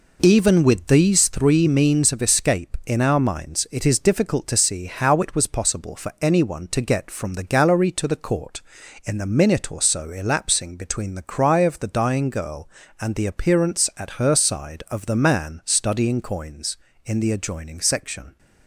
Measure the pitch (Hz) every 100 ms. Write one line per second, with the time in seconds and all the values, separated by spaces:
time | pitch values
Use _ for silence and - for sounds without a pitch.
0 | _ _ 175 214 196 180 135 110 - 139
1 | 185 190 - - 143 156 165 139 147 147
2 | 143 120 120 - - 98 - - - 117
3 | 131 143 123 78 78 80 - 131 147 127
4 | 196 190 208 135 - 120 - 92 90 -
5 | 131 151 185 151 - - 104 85 78 78
6 | - _ 151 175 120 80 90 - 120 107
7 | - - 98 92 92 131 156 175 185 -
8 | 147 156 - 98 - - _ - - -
9 | - 104 95 117 208 175 - - - 85
10 | 80 92 101 147 - - 87 90 95 -
11 | 98 92 - - 139 165 175 - 113 117
12 | 120 131 139 113 78 76 - - - -
13 | 110 107 104 - 170 175 170 175 - -
14 | 98 - 127 151 - 78 73 80 - 113
15 | 101 110 147 113 78 80 - - 110 107
16 | 117 123 - 90 78 73 - - _ _
17 | - 110 110 107 - 82 80 80 - 123
18 | - - 62 _ _ _